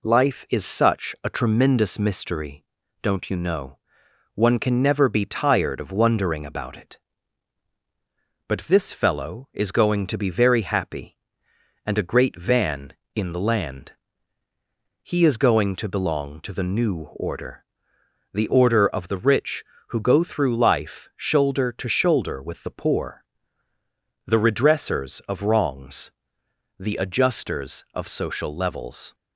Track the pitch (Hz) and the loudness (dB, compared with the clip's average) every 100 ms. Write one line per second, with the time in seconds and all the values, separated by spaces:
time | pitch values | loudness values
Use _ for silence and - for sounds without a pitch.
0 | 110 120 139 - - 113 - - 120 - | 4 4 4 -2 -4 -2 0 4 2 2
1 | - - - - 117 110 135 127 104 - | -8 -8 -8 -2 0 4 4 4 2 2
2 | 104 - - 80 73 71 _ _ _ _ | 0 0 -2 -4 -6 -12 _ _ _ _
3 | 107 98 - 90 87 80 67 - _ _ | -2 -2 -2 -4 -2 -4 -6 -16 _ _
4 | _ _ _ - 117 120 - 123 139 143 | _ _ _ 2 2 2 0 2 2 2
5 | 135 107 98 - 147 117 76 67 73 98 | 2 2 -4 -2 2 2 0 -4 -6 0
6 | 117 110 95 78 73 69 64 - - - | 2 2 0 -2 -6 -10 -10 -14 -20 -20
7 | _ _ _ _ _ _ _ _ _ _ | _ _ _ _ _ _ _ _ _ _
8 | _ _ _ _ _ 107 - 196 - - | _ _ _ _ _ -6 2 2 4 0
9 | 95 73 71 104 135 - 104 - 107 104 | 0 0 -8 -10 -12 -6 -2 2 2 2
10 | 95 101 98 87 123 120 98 101 82 73 | -2 -4 -4 2 2 2 0 -4 -4 -10
11 | - _ _ _ _ _ _ _ - 104 | -12 _ _ _ _ _ _ _ -2 -2
12 | 90 120 131 - 87 123 87 71 69 - | 2 2 2 -2 -2 0 0 -4 -10 -20
13 | _ - 92 85 104 113 76 67 69 _ | _ -6 -4 -2 -2 -2 -4 -10 -18 _
14 | _ _ _ _ _ _ _ _ _ _ | _ _ _ _ _ _ _ _ _ _
15 | - 175 165 117 127 113 101 95 101 98 | -6 2 4 4 4 4 2 -2 -4 -2
16 | 90 76 73 76 - 92 90 104 117 85 | 0 -2 -4 -10 -8 -4 -2 0 0 -2
17 | 76 - 87 71 65 - _ _ _ _ | -8 -6 -6 -6 -10 -14 _ _ _ _
18 | _ _ _ 98 82 127 123 113 101 - | _ _ _ -4 2 4 6 4 2 0
19 | - 95 120 139 - - - _ _ 117 | -4 0 2 2 0 -12 -12 _ _ -2
20 | 113 143 175 - 135 117 117 78 76 - | 4 2 2 -2 0 2 2 2 -2 -14
21 | - _ - 147 139 139 127 - 123 - | -18 _ 0 2 2 0 -2 -4 -4 0
22 | 180 151 87 67 73 82 - - 156 117 | 2 2 0 -6 -8 -8 -10 -4 -2 -2
23 | 67 - _ _ _ _ _ _ _ _ | -4 -12 _ _ _ _ _ _ _ _
24 | _ _ - 110 110 104 143 156 - 73 | _ _ 0 2 2 4 2 4 0 -2
25 | 67 - - 98 101 110 80 67 64 - | -2 -6 -6 -4 2 2 2 -4 -4 -4
26 | - _ _ _ _ _ _ _ 98 - | -4 _ _ _ _ _ _ _ -6 -4
27 | 95 104 127 123 - 78 67 - - - | -4 0 0 0 -4 -6 -4 -8 -6 -6
28 | 87 - 85 - 78 76 90 76 60 - | -2 0 -2 -4 -6 -2 -4 -4 -10 -10
29 | - _ _ | -10 _ _